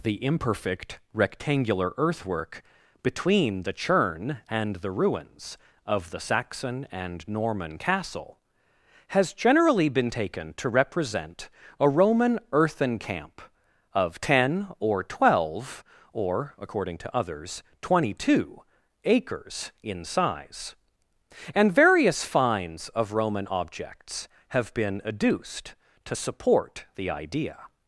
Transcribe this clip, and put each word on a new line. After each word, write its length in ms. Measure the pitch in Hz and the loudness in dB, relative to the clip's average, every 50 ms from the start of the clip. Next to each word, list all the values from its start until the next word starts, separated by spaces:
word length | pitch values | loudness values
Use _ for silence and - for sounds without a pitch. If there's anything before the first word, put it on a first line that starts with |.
| - | -2
"The 200 | 110 104 92 117 | -2 -2 0 0
imperfect 760 | 135 165 156 - 123 104 - - 95 92 - - - - - _ _ - | -2 -2 0 0 -2 -2 -2 -2 -4 -4 -4 -8 -16 -16 -18 _ _ 2
rectangular 800 | 110 101 - - _ - 151 143 139 127 110 104 92 90 92 - | 2 2 2 0 _ -4 -2 0 0 2 0 0 0 0 -2 0
earthwork 640 | - 147 165 160 - - 92 90 80 - _ - - _ _ _ _ _ _ _ _ - | 0 -2 -2 -2 -4 -6 -4 -4 -4 -4 _ -14 -20 _ _ _ _ _ _ _ _ -4
between 600 | 127 - - - 175 202 208 160 110 98 95 87 | -4 -4 0 0 2 2 2 2 0 -2 -4 -6
the 100 | 101 - | -6 -6
churn 640 | - - - 180 180 123 92 80 80 95 135 151 113 _ - | -6 -2 2 2 2 2 0 -2 -6 -6 -8 -8 -8 _ -4
and 280 | 113 110 110 107 101 | -2 -2 -2 -2 -4
the 140 | 90 104 98 | -4 -6 -6
ruins 680 | 92 110 185 202 127 85 73 - _ - - - - _ _ _ _ _ _ | -2 0 0 0 0 -2 -8 -12 _ -18 -16 -16 -16 _ _ _ _ _ _
of 260 | 107 107 101 85 82 | -2 -2 -2 -2 -6
the 80 | - 82 | -12 -10
Saxon 680 | - - 120 113 123 _ - - - 127 123 131 139 - | -2 0 0 0 0 _ -12 -8 -6 -6 -6 -6 -8 -10
and 360 | - 92 92 90 87 85 - | -8 -8 -8 -8 -8 -10 -8
Norman 500 | - 107 107 110 113 110 98 85 78 78 | -6 -4 -2 -2 -2 -2 -4 -6 -8 -10
castle 640 | 78 - 180 185 196 175 - - 135 - - - _ _ _ _ _ _ _ _ _ _ _ _ _ _ _ | -4 -2 -2 -2 -2 -4 -8 -10 -12 -12 -12 -20 _ _ _ _ _ _ _ _ _ _ _ _ _ _ _
has 240 | - 196 190 - - | 2 2 2 2 -4
generally 560 | - - 233 269 320 339 330 269 196 156 151 | 0 2 4 6 6 6 4 4 4 2 4
been 200 | 120 131 123 120 | 2 2 0 0
taken 440 | - 120 104 90 - 92 80 78 82 | -2 -4 -4 -4 -6 -8 -10 -10 -10
to 160 | - - 127 | -6 -4 2
represent 800 | 107 127 139 - - 175 156 117 107 92 78 80 85 - - - _ _ - - - _ | 4 4 2 2 0 -4 -4 -2 -4 -6 -6 -8 -14 -16 -18 -18 _ _ -20 -20 -2 _
a 100 | 135 143 | 2 4
Roman 500 | 139 160 190 214 226 226 240 240 240 214 - _ | 6 6 4 6 6 4 4 2 2 -2 -4 _
earthen 460 | - 147 160 151 - - 143 123 117 | 2 2 2 2 2 -2 -2 0 0
camp 440 | 104 - - 98 82 71 - _ - - - _ _ _ _ _ _ _ _ _ | -4 -4 -6 -6 -8 -8 -12 _ -20 -20 -20 _ _ _ _ _ _ _ _ _
of 260 | 98 92 85 - - | 0 0 0 -2 -6
ten 500 | - - 143 131 127 131 160 190 208 190 - _ | 0 2 4 4 4 2 0 -2 -4 -8 -8 _
or 240 | 208 - 104 92 - | 0 0 0 0 -2
twelve 800 | - - - 269 247 156 92 82 78 80 101 131 - - - - _ - - _ _ _ | -6 -2 4 4 6 6 4 2 -2 -4 -8 -10 -10 -16 -18 -20 _ -20 -20 _ _ _
or 420 | 113 101 90 90 107 143 143 - | -4 -2 0 -2 -2 -4 -6 -12
(according 400 | - 101 - - 107 92 90 85 | -16 -14 -6 -4 -4 -4 -4 -6
to 180 | 82 - - - | -8 -10 -4 -4
others) 460 | 123 101 87 78 73 78 - - - _ _ _ _ | -4 -4 -4 -6 -10 -10 -12 -14 -14 _ _ _ _
twenty 540 | - - 180 175 151 107 95 - - 277 294 | -2 2 2 2 2 0 -4 -2 2 4 4
two 280 | 247 - - - - _ _ _ _ _ _ _ _ _ | 4 2 -2 -10 -20 _ _ _ _ _ _ _ _ _
acres 680 | - 220 247 - - - - - - - - - - _ _ - | 2 2 2 2 -2 -8 -8 -8 -12 -12 -12 -12 -14 _ _ -8
in 200 | 107 95 87 85 | -8 -8 -8 -8
size, 720 | - - 185 180 135 85 71 71 - - - - - - _ _ _ _ _ _ _ _ _ _ _ - - - - - | -2 0 0 0 0 -2 -4 -10 -16 -16 -14 -14 -14 -16 _ _ _ _ _ _ _ _ _ _ _ -20 -18 -16 -2 2
and 180 | 202 208 214 | 4 4 6
various 540 | 170 277 302 359 381 349 277 180 151 - - | 8 8 8 8 8 6 6 4 2 2 -6
finds 640 | - - 147 131 120 110 98 90 82 80 80 - - | 2 2 4 4 4 2 0 -2 -4 -8 -12 -14 -4
of 240 | - 113 113 101 107 | -2 -2 -2 0 0
Roman 320 | 110 110 110 104 101 98 - | 0 0 0 0 -2 -2 -2
objects 800 | 98 92 87 82 - - 80 - - _ - - - - - - _ _ _ | -2 -2 -2 -4 -8 -12 -12 -12 -12 _ -16 -12 -12 -12 -12 -14 _ _ _
have 260 | _ - 131 113 - _ | _ -2 -2 -2 0 _
been 300 | 120 107 101 98 101 - | -2 -2 0 -2 -4 -4
adduced 680 | 110 107 104 - 254 143 92 - - - - - - - _ _ _ _ _ _ | -6 -4 0 2 2 2 0 -4 -12 -14 -14 -14 -16 -20 _ _ _ _ _ _
to 100 | - 120 | -8 -8
support 720 | - - 131 - _ - 254 220 120 - - _ - - _ _ | -6 -6 -8 -8 _ 2 2 2 2 2 -2 _ -20 -20 _ _
the 140 | - 95 90 | -6 -4 -4
idea. 580 | 78 73 78 78 - 151 147 82 - - - - _ _ _ | -4 -6 -8 -6 -6 -6 -6 -6 -8 -14 -20 -20 _ _ _